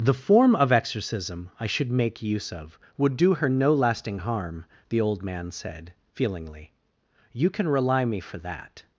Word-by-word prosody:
"The 135 +3 +4
form 225 - +6
of 140 - +3
exorcism 100 -6 -1
I 115 - -4
should 125 +4 -1
make 120 -2 -1
use 105 -1 -3
of 80 -2 -13 0.2
would 140 -1 +1
do 180 +6 +4
her 150 -2 0
no 135 +2 +3
lasting 120 -7 0
harm," 90 -5 -6 0.2
the 115 -1 0
old 105 -3 -2
man 90 -2 -7
said 85 -1 -11 0.2
feelingly; 80 - -6 0.6
"you 145 +9 +1
can 200 -1 -3
rely 130 -2 +2
me 110 -5 -3
for - - -12
that." - - -12
115 Hz, 175 wpm, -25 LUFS, 90-135 Hz, 0.6 s, form